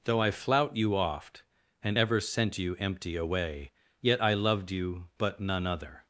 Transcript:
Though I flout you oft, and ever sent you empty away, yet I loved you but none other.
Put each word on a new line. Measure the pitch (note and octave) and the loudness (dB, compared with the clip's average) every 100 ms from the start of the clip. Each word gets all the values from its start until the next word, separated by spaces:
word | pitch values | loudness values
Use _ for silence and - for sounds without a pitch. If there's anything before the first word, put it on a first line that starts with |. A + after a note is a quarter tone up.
Though | - A2+ | 2 2
I | G#2+ | 2
flout | - - C3+ D3 | 0 2 2 2
you | A2+ G#2+ | 0 2
oft, | G2 E2+ D2 - - _ _ _ _ | 2 0 -2 -10 -20 _ _ _ _
and | G#2+ G#2 | -2 2
ever | A2 A2+ | 2 2
sent | - - A2 G2 | 0 0 0 0
you | F2+ F2+ | -4 -2
empty | G2 F#2 F2+ E2 | -2 -4 -6 -4
away, | E2 F#2 E2 D2 D2 _ _ _ | -2 0 -2 -6 -12 _ _ _
yet | A#2 B2 | 2 4
I | G#2+ | 2
loved | G#2 G#2+ G#2+ F#2 | 2 2 0 -2
you | F#2+ F2+ F2+ F2 _ | -4 -2 -6 -12 _
but | G#2 - | -2 -2
none | G2 F#2+ F2+ | -4 -2 -2
other. | E2+ D2+ - | -4 -8 -16